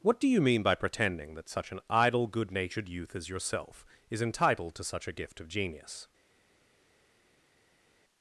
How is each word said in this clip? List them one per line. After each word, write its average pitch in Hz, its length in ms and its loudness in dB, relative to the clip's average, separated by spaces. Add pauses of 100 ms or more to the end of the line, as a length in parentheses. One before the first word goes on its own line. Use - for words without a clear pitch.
What 233 160 4
do 285 80 4
you 247 140 6
mean 123 220 6
by 95 100 6
pretending 87 640 0
that 80 120 -14
such - 240 -6
an 95 160 -8
idle 120 380 4
good 110 240 -4
natured 95 400 -4
youth 87 260 -8
as 85 140 -8
yourself - 560 -6 (240)
is 110 100 -6
entitled 117 540 0
to - 100 -12
such - 240 -6
a 95 40 -8
gift - 280 -12
of 82 80 -14
genius?" 85 600 -6 (2250)